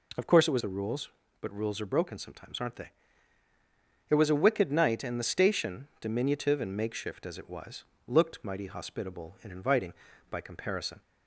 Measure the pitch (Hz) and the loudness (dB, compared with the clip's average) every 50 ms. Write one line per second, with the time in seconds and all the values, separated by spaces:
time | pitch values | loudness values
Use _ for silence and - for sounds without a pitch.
0 | _ _ - - 117 - 175 165 156 170 139 123 110 101 92 98 98 104 127 147 | _ _ -8 -8 4 8 8 8 8 6 2 0 0 -2 -2 -2 -2 -2 -4 -4
1 | - - _ _ _ _ _ _ - 107 101 101 107 107 101 98 107 95 123 151 | -6 -12 _ _ _ _ _ _ -8 -8 -4 -2 -2 -2 -2 -4 -4 0 0 0
2 | 185 - 110 95 - - - - - - - - 123 120 - - 87 - _ _ | 0 0 -6 -12 -12 -14 -16 -18 -18 -14 -8 -6 -6 -6 -6 -8 -14 -14 _ _
3 | _ _ _ _ _ _ _ _ _ _ _ _ _ _ _ _ _ _ _ _ | _ _ _ _ _ _ _ _ _ _ _ _ _ _ _ _ _ _ _ _
4 | _ _ 151 147 156 147 151 143 160 214 220 - 190 139 139 160 165 123 113 110 | _ _ 4 4 6 4 4 6 6 4 4 4 0 2 4 2 4 2 2 0
5 | - 123 120 120 117 - - - 185 202 208 - - 104 90 104 139 _ _ _ | -2 -4 -4 -2 -2 -2 2 4 4 4 4 0 -4 -6 -8 -8 -14 _ _ _
6 | - 110 110 120 127 139 143 143 - 147 147 147 120 95 98 104 110 113 113 - | -4 -2 0 0 2 2 0 0 2 0 0 0 0 -4 -2 -2 -2 -2 -4 -6
7 | - 87 80 - - 92 85 92 - - 90 85 - - 123 - - _ _ _ | -8 -8 -10 -8 -10 -10 -10 -10 -12 -10 -10 -10 -10 -12 -14 -16 -18 _ _ _
8 | _ - 120 151 170 165 - - - 101 98 95 101 90 - 90 - - _ 127 | _ 2 4 4 4 4 -4 -10 -6 -6 -4 -4 -6 -8 -8 -10 -10 -8 _ -6
9 | 101 95 87 90 82 80 95 - - 107 90 92 95 127 139 123 98 87 - - | -6 -6 -8 -10 -12 -12 -14 -16 -14 -12 -12 -6 0 2 2 2 2 -2 -10 -16
10 | - - - - _ _ - 87 - - 85 - - - 98 90 - - - - | -20 -20 -20 -20 _ _ -6 -6 -6 -8 -14 -8 -6 -4 -4 -4 -4 -8 -12 -12
11 | _ _ _ _ _ | _ _ _ _ _